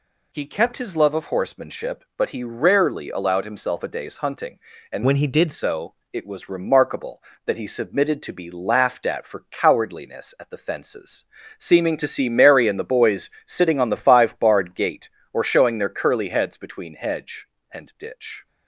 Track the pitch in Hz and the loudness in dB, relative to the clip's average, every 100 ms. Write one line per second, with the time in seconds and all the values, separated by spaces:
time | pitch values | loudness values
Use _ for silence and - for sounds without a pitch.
0 | _ _ _ - 143 - 233 - 233 165 | _ _ _ -12 -10 -2 -2 -2 -8 2
1 | 147 156 - 117 95 - 80 - 73 - | 2 2 -2 -2 -2 -8 -14 -8 -6 -8
2 | _ - 107 123 120 117 160 202 170 95 | _ -4 -4 -2 -8 0 4 4 2 -2
3 | 73 - 95 95 101 104 104 87 98 85 | -8 -4 0 0 -2 -8 -6 -4 -6 -6
4 | 76 - 143 139 - _ - - _ 104 | -8 -6 -6 -6 -12 _ -20 -20 _ -2
5 | 120 139 143 131 165 - 95 80 98 _ | 0 2 2 2 0 0 -2 -2 -8 _
6 | _ 120 98 95 - 95 98 135 127 87 | _ -10 -8 -12 -10 -8 4 4 4 -2
7 | 67 - _ _ - 113 104 - 95 117 | -10 -14 _ _ -6 -4 -4 -6 -4 -2
8 | 147 151 - 90 85 87 92 123 127 - | -2 -2 -6 -12 -12 -6 0 2 2 -2
9 | 92 69 - 95 _ - 160 123 107 82 | -6 -6 -10 -16 _ 2 4 4 0 -6
10 | 67 65 - - - - - 80 - - | -14 -14 -14 -16 -16 -10 -8 -8 -8 -10
11 | - - _ - - - - 170 165 156 | -10 -10 _ -20 -20 -8 2 4 4 -2
12 | 143 - 123 117 139 135 113 98 92 127 | -2 0 0 6 8 8 4 0 0 4
13 | 113 98 - - - - 170 143 120 104 | 4 4 -4 -8 -8 0 2 2 0 2
14 | - 123 117 - 113 104 87 98 98 71 | 6 6 6 2 2 2 0 -4 -4 -4
15 | - _ _ 110 - - 123 113 101 - | -20 _ _ -4 0 4 2 2 -4 -2
16 | 151 120 98 113 92 - 87 - 85 80 | 0 0 0 -2 -2 -6 -14 -12 -12 -8
17 | 117 82 69 - - _ _ 90 78 _ | -6 -6 -8 -18 -18 _ _ -16 -16 _
18 | 73 - - - _ _ | -16 -14 -16 -16 _ _